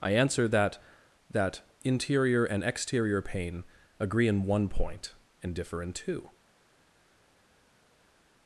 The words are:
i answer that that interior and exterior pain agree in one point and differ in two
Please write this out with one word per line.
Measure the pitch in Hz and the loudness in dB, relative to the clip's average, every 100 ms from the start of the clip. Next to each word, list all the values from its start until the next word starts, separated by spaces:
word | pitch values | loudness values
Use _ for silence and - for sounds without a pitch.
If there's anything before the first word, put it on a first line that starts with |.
i | 95 | 2
answer | 107 135 - 117 | 4 4 2 2
that | 110 101 - - - _ _ _ | 4 2 -2 -20 -20 _ _ _
that | 110 95 - - _ | -2 0 -2 -20 _
interior | 131 127 - 139 131 120 | -2 -2 0 0 2 2
and | 117 101 | 2 0
exterior | 98 - - 127 110 98 | -2 -4 -2 0 2 0
pain | - 98 85 85 - - _ _ | -2 -6 -6 -8 -12 -20 _ _
agree | 104 107 117 | -2 2 4
in | 101 | 2
one | 98 104 98 | 2 2 2
point | - 101 78 - - _ _ | 2 0 -2 -14 -18 _ _
and | 90 | -8
differ | 85 82 85 | -6 -6 -8
in | 87 | -8
two | 87 - 170 - _ _ _ _ _ _ _ _ _ _ _ _ _ _ _ _ _ _ _ _ _ | -8 -8 -8 -10 _ _ _ _ _ _ _ _ _ _ _ _ _ _ _ _ _ _ _ _ _